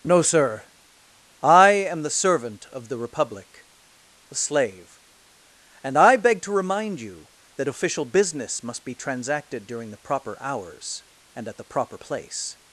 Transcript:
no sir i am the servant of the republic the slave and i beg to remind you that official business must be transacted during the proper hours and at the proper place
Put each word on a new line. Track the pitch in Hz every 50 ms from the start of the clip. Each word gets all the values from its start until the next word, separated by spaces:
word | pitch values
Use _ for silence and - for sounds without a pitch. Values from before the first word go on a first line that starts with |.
| -
no | 147 180 175 156
sir | - - 160 139 123 107 107 - - _ _ _ _ _ _ _ _ _ _ _ _ _ _ -
i | 139 165 185 190 202
am | 202 202 196 170 175 160
the | 151 151
servant | - - - 190 175 143 117 117 104 101 - -
of | - 131 120
the | 110 131
republic | 117 117 117 - 156 147 117 107 98 95 _ - - - _ _ _ _ _ _ _ _ _ _ _ _ _
the | 139
slave | - - - 147 147 127 104 95 92 85 - - - _ _ _ _ _ _ _ _ _ _ _ _ _ _ _ - -
and | 135 135
i | 147 175 226 262
beg | 240 190 240 226 185 -
to | 196
remind | 202 196 185 185 190 208 220 214 190 135
you | 113 101 90 80 73 _ _ _ _ _ _
that | - 139
official | 139 127 - - 165 - 170 147
business | 123 - 185 208 180 160 143 117 - - - -
must | 117 113 - _
be | 135 123
transacted | - - 143 131 127 120 131 147 147 - _ 139 117 101
during | 104 120 117 117 110
the | 104
proper | - _ - 143 135 - 113 101 -
hours | 120 135 139 117 92 85 - - - - - - _ _ _ _ _ _ _
and | 120 113
at | 107 104
the | - 113
proper | _ - 143 120 - -
place | - - - 143 110 - - - - - - - _ _ _